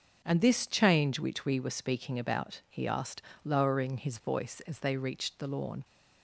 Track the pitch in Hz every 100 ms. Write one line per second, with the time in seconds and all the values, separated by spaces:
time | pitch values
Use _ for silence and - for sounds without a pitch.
0 | _ _ - 170 233 233 - - 208 160
1 | 143 127 131 - - 131 127 - - 127
2 | - 123 120 117 - - _ - 120 120
3 | 127 - - - 147 143 139 135 131 131
4 | 139 113 - 127 127 - - 147 139 135
5 | 131 139 - - 143 139 135 110 - _
6 | _ _